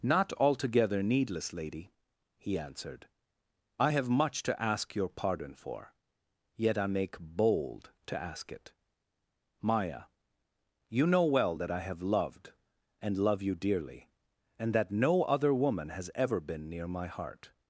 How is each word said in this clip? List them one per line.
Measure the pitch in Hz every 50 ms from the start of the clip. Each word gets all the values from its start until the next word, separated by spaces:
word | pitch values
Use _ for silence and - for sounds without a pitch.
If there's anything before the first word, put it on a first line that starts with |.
| -
"Not | 123 156 185 190 - -
altogether | - 131 143 143 127 - 127 113 120 113 98 101 98 98
needless, | 104 123 135 135 - 92 80 - - -
Lady," | 85 80 78 78 80 90 - _ _ _ _ _ _ _ _ _
he | _ _ 104 98
answered. | 82 73 69 65 - - 73 65 62 - _ _ _ _ _ _ _ _ _ _ _ _ _ _ -
"I | 123 151
have | 147 143 127 123
much | 123 135 151 147 - - -
to | - 110 -
ask | 113 110 107 104 - _ -
your | 107 95 90
pardon | _ - - 98 92 78 73 69 69
for, | - - 69 58 52 50 - _ _ _ _ _ _ _ _ _ _ _ _ _
yet | - 110 110 107 107
I | 98
make | 98 98 98 95 92 - -
bold | 85 78 82 90 107 113 104 82 69 64 57 52 - - _ _ _
to | - - -
ask | 78 87 78 - - -
it. | - - _ - _ _ _ _ _ _ _ _ _ _ _ _ _ _ _ _ _ _
Maya, | - 110 113 110 98 85 69 60 - _ _ _ _ _ _ _ _ _ _ _ _ _ _ _ _ _
you | 107 120 151
know | 175 180 185 175
well | 156 135 131 110 90 82
that | 80 87 87
I | 90 90
have | 80 95 90 82
loved | 90 95 107 98 85 69 - - - - _ _ _ _ _ _ _ _ _ _
and | - 104 98
love | 95 101 104 104 95
you | 98 98 92
dearly, | 85 98 101 101 90 76 64 62 58 - _ _ _ _ _ _ _ _ _ _ -
and | 110 113 107
that | 110 104 90
no | 101 104 127 151 175 185 170
other | - 143 139 143 143 139
woman | 123 135 143 113 87 78 78
has | - 95 87 87 -
ever | 120 131 127 117 90
been | 78 73 82 78 78 78
near | 85 85 85
my | 87 90 90 90
heart." | 90 - - 85 65 - _ - - _ _ _